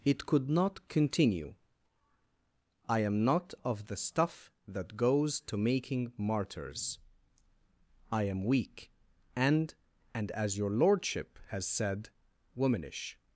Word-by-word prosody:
"It 140 0 +2
could 140 -3 +2
not 185 +5 +1
continue. 110 - +2 1.3
I 115 -1 +3
am 105 0 +2
not 175 +9 +2
of 105 -4 -3
the - - -8
stuff - - -1 0.2
that 110 - -8
goes 140 +5 +3
to 105 - -6
making 125 +2 0
martyrs. 105 -1 -3 1.1
I 110 -2 +1
am 95 -1 -2
weak, 125 0 0 0.4
and 150 +5 +3 0.4
and 110 -4 -3
as 105 -2 -1
your 105 -1 0
lordship 180 - +2
has 95 -1 -4
said 105 -1 -1 0.5
womanish." 120 - -2
115 Hz, 115 wpm, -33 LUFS, 105-140 Hz, 1.3 s, I